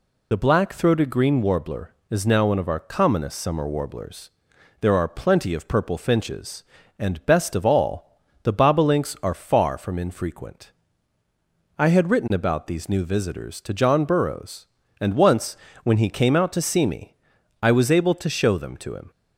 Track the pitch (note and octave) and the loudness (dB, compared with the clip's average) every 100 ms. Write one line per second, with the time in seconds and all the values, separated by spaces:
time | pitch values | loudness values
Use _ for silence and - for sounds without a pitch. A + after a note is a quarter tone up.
0 | _ _ _ G#2 B2+ D#3+ F#3+ - E3+ D#3+ | _ _ _ 0 2 2 0 0 2 2
1 | C#3 B2 C3 C#3 G2 F2 D#2+ C2 - _ | 0 2 2 2 2 0 -4 -10 -12 _
2 | _ G#2 G#2 A2 G#2 G2 F2 D#2+ _ - | _ -4 2 2 4 0 -2 -6 _ 0
3 | F#3 F#2+ C#2 - G2 D#2+ D2 D2 C#2+ B1 | 2 2 -4 -8 -6 -4 -4 -6 -6 -10
4 | G1+ - - _ _ _ _ _ G#2+ F#2+ | -14 -18 -20 _ _ _ _ _ 2 2
5 | E2+ - - F#3+ F#2+ D#2+ - A2 F#2+ E2+ | 0 -2 2 2 0 -6 -2 -2 -2 -6
6 | - A2+ - G2+ - - _ - _ _ | 0 -2 -2 -12 -14 -18 _ -20 _ _
7 | G2 F2 - E3+ - F#2+ G#2+ C#3+ B1+ - | -6 -4 2 2 2 -2 2 2 0 -8
8 | _ _ _ _ - G#2 C3+ D3+ D3 D3 | _ _ _ _ -4 2 2 4 2 2
9 | C#3 - F#2+ F2 - B2+ D#2+ C2+ - F2+ | -2 -6 -4 -6 0 0 0 -4 -6 -6
10 | F2 - F2 - A1+ - - _ _ _ | -6 -6 -8 -8 -16 -16 -20 _ _ _
11 | _ _ _ _ _ _ _ - D3+ F3+ | _ _ _ _ _ _ _ -2 2 4
12 | E3+ B3 A#2 F#2+ F#2+ D#2 - E2 - G2 | 4 0 0 -2 0 -4 -6 -8 -2 -2
13 | E2+ G2+ F2+ D2 A1+ - - G2+ B2+ D3 | 0 -2 -4 -8 -12 -12 -10 0 2 2
14 | D3+ F3 F2+ G1+ - - _ _ _ _ | 2 0 0 -4 -14 -20 _ _ _ _
15 | G2+ G#2+ F#3+ A#2 - - - - A#2+ A2 | -2 4 4 4 -2 -14 -20 -6 0 2
16 | G#2+ - B2+ D#3 F3+ F3 - F#3 B2 A#1 | 2 2 2 2 0 -2 -2 0 0 -2
17 | - _ _ _ _ _ A2+ B2 B2 E3 | -12 _ _ _ _ _ 2 4 4 2
18 | F3 E3+ D#3+ - B2+ F#2 C2+ C2 - G1+ | 2 -2 -4 0 0 0 -4 -12 -12 -12
19 | E2+ _ _ | -14 _ _